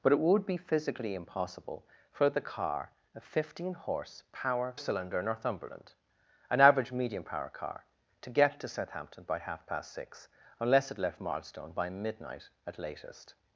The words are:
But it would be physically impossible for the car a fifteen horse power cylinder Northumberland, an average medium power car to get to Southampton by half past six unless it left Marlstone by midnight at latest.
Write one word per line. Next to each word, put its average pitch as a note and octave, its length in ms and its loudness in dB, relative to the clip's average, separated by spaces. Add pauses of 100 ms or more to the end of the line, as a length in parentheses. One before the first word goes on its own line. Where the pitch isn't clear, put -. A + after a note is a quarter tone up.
But C3+ 80 8
it D3 80 6
would F#3+ 280 4
be F3+ 100 -2
physically C3+ 560 -2
impossible F2+ 720 -6 (260)
for C#3+ 180 4
the C#3+ 120 0
car D2+ 500 -4 (220)
a - 80 -12
fifteen F3 520 -4
horse - 580 -6
power B2 440 -2
cylinder F#2 460 -2
Northumberland, G#2 720 -4 (560)
an B2 100 2
average C3+ 320 10
medium B2 320 -2
power C#2 260 -6
car - 360 -8 (360)
to - 80 -12
get C#3 300 4
to A#2 80 -8
Southampton F2+ 560 -8
by E2+ 160 -2
half E2+ 260 -8
past D#2 280 -4
six - 340 -12 (320)
unless B2+ 320 4
it G2+ 60 -8
left F#2 240 -2
Marlstone D#2+ 520 -6
by F2+ 160 0
midnight F2+ 600 -8 (180)
at F2 120 -10
latest. - 560 -10 (200)